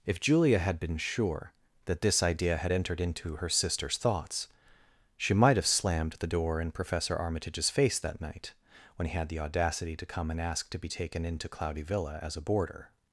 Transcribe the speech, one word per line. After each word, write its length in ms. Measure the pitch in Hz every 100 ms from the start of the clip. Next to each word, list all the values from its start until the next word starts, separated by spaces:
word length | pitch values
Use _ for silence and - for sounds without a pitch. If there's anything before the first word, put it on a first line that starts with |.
If 140 | - 95
Julia 380 | - 160 160 104
had 220 | 92 82
been 180 | 82 80
sure 560 | - - 101 80 - _ _ _
that 160 | - 87
this 220 | 107 -
idea 340 | 87 85 87 80
had 160 | 90
entered 300 | 90 87 87
into 360 | 87 80 85 73
her 120 | 85
sister's 480 | - 90 - 71 -
thoughts, 500 | 123 92 - - - _ - - _ _ _ _
she 160 | -
might 240 | 101 123 117
have 100 | -
slammed 460 | - 101 82 80 -
the 80 | 85
door 340 | 85 82 80
in 100 | 82
Professor 460 | - 90 85 - 85
Armitage's 520 | 85 80 - 82 -
face 300 | - 135 -
that 220 | 80 80
night 320 | 78 - - - _ - -
when 140 | - 82
he 60 |
had 120 | 87 80
the 140 | 80
audacity 560 | 76 85 85 - 82 78
to 80 |
come 260 | - - 80
and 80 | 82
ask 300 | 85 80 -
to 100 | 90
be 100 | 87
taken 360 | - 85 -
into 240 | 85 80 85
Cloudy 340 | - 78 76
Villa 360 | 76 101 76 78
as 160 | 80 78
a 40 |
boarder. 500 | 76 104 85 - - _ _